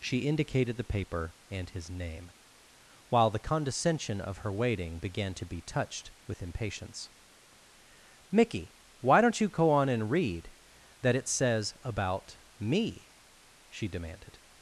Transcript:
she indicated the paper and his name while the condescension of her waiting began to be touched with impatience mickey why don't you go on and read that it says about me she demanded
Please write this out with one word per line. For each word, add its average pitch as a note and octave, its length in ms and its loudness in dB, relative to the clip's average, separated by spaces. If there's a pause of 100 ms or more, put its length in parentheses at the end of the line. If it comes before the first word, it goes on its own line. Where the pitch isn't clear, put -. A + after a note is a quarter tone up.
she B2 260 0
indicated C3 500 0
the A#2+ 60 -6
paper F2 520 -4 (160)
and F#2 180 -6
his E2+ 200 -8
name F2 420 -8 (760)
while A#2 200 6
the G#2 100 -2
condescension D3+ 800 -2
of G2 200 -6
her G#2+ 120 -4
waiting F#2+ 480 -2
began F#2+ 380 -4
to - 100 -8
be E2+ 160 -8
touched - 500 -6 (140)
with - 160 -8
impatience - 680 -8 (1200)
mickey G3 420 2 (260)
why D3 220 8
don't A#3 180 4
you G#3+ 100 2
go E3 220 4
on C#3 180 4
and A2 200 0
read A#2+ 420 -2 (500)
that B2 140 4
it C3 120 -2
says A2+ 460 0 (100)
about G2 540 -2 (220)
me D3+ 500 -2 (600)
she - 180 -6
demanded E2+ 500 -10 (240)